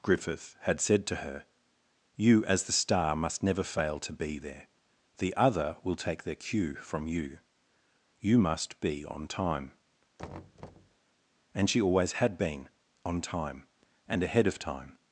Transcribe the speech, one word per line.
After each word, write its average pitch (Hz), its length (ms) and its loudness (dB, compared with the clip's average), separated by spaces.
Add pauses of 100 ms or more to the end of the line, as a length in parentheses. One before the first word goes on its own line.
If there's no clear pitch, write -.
Griffith - 600 0
had 85 200 0
said 104 260 4
to 85 100 -6
her: 73 280 -10 (680)
"You, 110 300 8
as 95 180 2
the - 80 -6
star, 82 440 2
must 80 280 -2
never 95 200 2
fail 76 360 -2
to - 120 -10
be 76 280 -6
there. 71 280 -14 (500)
The 92 200 -2
other 90 460 2
will 90 120 -2
take - 280 -6
their 80 120 -6
cue 85 400 -4
from 78 320 -8
you. 78 320 -6 (800)
You 110 200 4
must 80 400 0
be 73 260 -2
on 76 220 -10
time." 73 460 -2 (1800)
And 98 160 2
she 123 100 4
always 92 340 4
had 113 220 0
been 73 320 -4 (380)
on 85 160 -2
time, 73 440 -6 (420)
and 98 160 0
ahead 98 240 4
of 87 100 -2
time. 69 400 -10 (140)